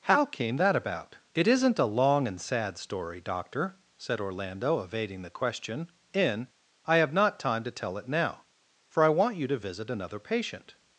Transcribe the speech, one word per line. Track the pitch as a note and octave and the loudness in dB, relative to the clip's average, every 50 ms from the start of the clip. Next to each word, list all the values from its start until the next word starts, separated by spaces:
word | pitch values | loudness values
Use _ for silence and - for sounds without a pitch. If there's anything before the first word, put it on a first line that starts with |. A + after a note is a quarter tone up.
| - | 4
How | - G3 C#4+ D4 | 6 6 6 4
came | C#4+ - - B2 A2+ B2 | 2 0 -4 -2 -2 0
that | C#3 F3+ G3+ F3+ | 2 2 2 2
about?" | B2 - G#2 F2 E2 D2 _ - - _ _ _ | 0 -2 -2 -6 -6 -10 _ -20 -20 _ _ _
"It | D#3+ E3+ | 2 4
isn't | G#3 B3+ C4 C4 C4 A3+ - | 4 4 4 4 2 4 4
a | C3+ | 2
long | G#2+ G#2 A#2 C3 C#3 C#3+ C#3+ C3+ | 2 4 4 4 4 4 4 2
and | A2 F#2+ F2+ | 0 -4 -6
sad | - - C3 A#2 A2 G2 E2+ | -6 -4 -2 -2 -2 -2 -6
story, | - - - G#2+ F#2+ F2 E2+ E2+ F2+ | -8 -10 -8 -6 -6 -6 -6 -8 -8
doctor," | E2 - F#2 F2+ F2 - - C3 F3 F#3+ F#3 _ _ _ _ | -6 -4 -4 -4 -6 -6 -6 -4 -4 -4 -6 _ _ _ _
said | _ - - B2 G#2+ | _ -4 -4 -4 -2
Orlando, | G2+ G2 F#2 F#2 G2 F#2+ F#2+ G2 A#2 C#3+ E3 C3 F#2+ | -2 -4 -4 -6 -6 -6 -6 -4 -2 0 0 -2 -2
evading | F2 A2+ A2+ A2 G2 F#2+ F#2 | -4 -4 -4 -4 -4 -6 -10
the | F#2 F2 | -10 -12
question, | _ - C3 A#2+ A2+ - - - A2 C#3 E3+ - _ _ _ _ - | _ -4 -4 -4 -4 -6 -8 -8 -8 -8 -8 -10 _ _ _ _ 0
"in | F#3+ F#3+ C3 G#2 G#2+ B2+ - _ _ _ _ _ _ _ | 2 2 2 2 -2 -6 -8 _ _ _ _ _ _ _
I | - E3 | 2 4
have | E3 D#3+ C#3 D3 | 4 4 4 4
not | F#3+ G#3 G3+ - | 2 2 2 0
time | - - C3+ A2+ A2+ A2+ | -2 -2 -2 -2 -2 -4
to | B2 | -8
tell | - - A#2 G2 F2+ | -8 -6 -6 -6 -6
it | G2+ - | -6 -6
now, | B2 C#3+ E3 D#3+ - - - _ _ _ _ _ _ _ _ _ _ | -4 -2 -2 -2 -2 -4 -10 _ _ _ _ _ _ _ _ _ _
for | _ E3 D#3 | _ 4 6
I | D#3+ | 6
want | D3+ E3 G3+ B3 A3 | 6 4 2 0 0
you | F3 C#3+ | -4 -2
to | B2+ C#3 | -2 -2
visit | A#2+ G2 G2 F2 F#2+ A2+ A2+ | -2 -4 -8 -6 -6 -6 -6
another | B2 G#2 F#2 E2+ G#2 G#2 | -6 -6 -6 -8 -10 -12
patient." | - - A3+ A#3+ A3 - - F#2+ - - - _ _ _ _ | -6 -4 -4 -4 -4 -6 -10 -12 -16 -20 -20 _ _ _ _